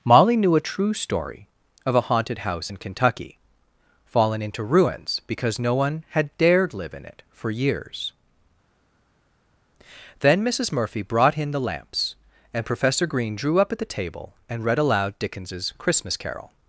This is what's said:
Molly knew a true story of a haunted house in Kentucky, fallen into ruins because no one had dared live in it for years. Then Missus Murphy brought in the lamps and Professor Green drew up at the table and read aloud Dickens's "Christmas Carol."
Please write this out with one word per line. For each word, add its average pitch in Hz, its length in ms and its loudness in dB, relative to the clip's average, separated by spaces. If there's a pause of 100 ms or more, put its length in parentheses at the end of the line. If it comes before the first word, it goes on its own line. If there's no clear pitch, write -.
Molly 160 320 6
knew 196 200 4
a 156 60 4
true 208 340 -4
story 80 520 -6 (380)
of 127 80 0
a 123 160 2
haunted 113 300 -2
house 87 320 -6
in 101 80 -10
Kentucky, - 600 -2 (720)
fallen 110 320 2
into 107 220 -6
ruins 131 640 0
because 117 320 -2
no 120 160 0
one 143 340 -2
had 147 280 0
dared 175 360 4
live 87 200 -8
in 71 100 -14
it - 180 -18 (120)
for 113 180 -4
years. 117 640 -4 (2000)
Then 170 220 6
Missus 240 300 -2
Murphy 113 300 -2
brought 123 360 4
in 147 140 -4
the 143 80 -2
lamps - 560 -6 (360)
and 117 120 -4
Professor 131 420 0
Green 117 280 -2
drew 147 240 0
up 196 120 2
at 226 80 -4
the 220 60 -4
table 85 500 -8 (140)
and 117 160 -4
read 120 140 2
aloud 101 400 2
Dickens's 92 600 -6
"Christmas - 380 -2
Carol." - 360 -10 (160)